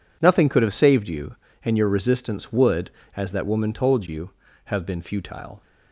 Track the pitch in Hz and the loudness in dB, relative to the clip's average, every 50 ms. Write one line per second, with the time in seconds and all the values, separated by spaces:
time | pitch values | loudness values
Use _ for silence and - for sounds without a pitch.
0 | _ _ _ _ 156 175 180 - 156 139 - 131 113 104 - - 147 143 139 120 | _ _ _ _ 4 4 6 6 2 4 4 2 2 2 2 4 4 4 4 4
1 | 101 95 80 73 73 - 123 _ _ _ _ _ _ 117 113 110 107 101 98 98 | 0 -4 -8 -8 -8 -10 -14 _ _ _ _ _ _ -2 0 2 2 2 0 0
2 | 90 120 127 120 - - 107 90 - - - 120 131 117 85 85 90 - _ - | 2 0 0 0 -2 -6 -8 -8 -8 -4 0 2 2 4 2 0 -4 -8 _ -20
3 | - _ - - 98 92 92 95 - 98 107 110 110 107 107 - 127 131 135 117 | -20 _ -8 -8 -8 -4 -4 -4 -2 -2 -2 -2 -2 -4 -2 -2 0 0 0 0
4 | 92 85 80 78 87 - _ _ _ _ _ _ _ - 107 98 85 95 92 85 | -2 -6 -8 -8 -10 -12 _ _ _ _ _ _ _ -6 -6 -6 -4 -4 -6 -6
5 | 85 - 104 101 92 - - - - - 107 104 _ _ _ _ _ _ | -6 -6 -8 -8 -6 -8 -14 -14 -14 -16 -18 -20 _ _ _ _ _ _